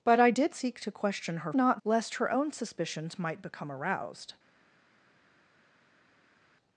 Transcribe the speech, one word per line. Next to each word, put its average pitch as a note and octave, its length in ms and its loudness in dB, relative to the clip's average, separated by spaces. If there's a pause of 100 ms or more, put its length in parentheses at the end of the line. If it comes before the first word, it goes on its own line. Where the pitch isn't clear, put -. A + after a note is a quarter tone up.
But A#3 160 6
I A#3+ 120 10
did B3+ 240 2
seek - 280 -6
to G#3 100 -6
question F#3+ 460 -4
her D3+ 160 -6
not, B3+ 300 4
lest A3 320 0
her - 160 -2
own C#4+ 200 0
suspicions E3 680 -8
might D#3+ 220 -4
become - 300 -10
aroused. C#3 600 -8 (2500)